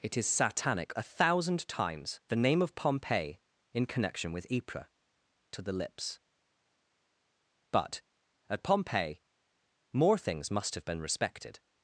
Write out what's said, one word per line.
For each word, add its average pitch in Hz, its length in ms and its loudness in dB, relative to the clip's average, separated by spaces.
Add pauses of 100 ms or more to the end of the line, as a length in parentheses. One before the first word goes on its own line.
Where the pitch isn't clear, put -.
It - 160 -2
is 117 80 2
satanic 107 720 0
a 110 60 -2
thousand 175 640 2
times 80 600 -4
the 113 80 0
name 131 260 4
of 175 140 -2
Pompeii 110 640 -2 (340)
in 123 120 2
connection 90 460 -2
with 87 200 -6
Ypres. - 340 -4 (680)
To 98 100 -10
the 95 100 -4
lips. - 460 -6 (1500)
But - 300 2 (480)
at 104 140 -4
Pompeii 107 580 0 (720)
more 170 260 6
things 80 320 -4
must 101 240 -2
have - 100 -10
been 82 160 -4
respected. - 600 -6 (240)